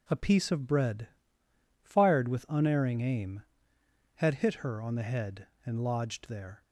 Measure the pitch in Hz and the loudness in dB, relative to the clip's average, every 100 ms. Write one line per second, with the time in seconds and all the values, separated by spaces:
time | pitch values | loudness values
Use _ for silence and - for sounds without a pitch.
0 | _ 156 - 202 - 160 127 143 127 107 | _ -4 4 2 2 -4 0 0 0 -2
1 | 117 _ _ _ _ _ _ _ _ - | -10 _ _ _ _ _ _ _ _ 4
2 | 196 147 120 123 - 151 156 147 131 120 | 6 6 2 -2 -2 0 2 2 2 0
3 | 127 123 95 98 - _ _ _ _ _ | 0 -2 -4 -10 -14 _ _ _ _ _
4 | _ _ 160 139 226 - 139 107 113 120 | _ _ -2 2 -2 -2 -6 -6 -4 -4
5 | 107 127 104 98 - _ - 117 120 120 | -2 -2 -4 -8 -18 _ -6 -4 -2 -2
6 | 117 - - 107 95 107 _ | -4 -8 -10 -12 -12 -16 _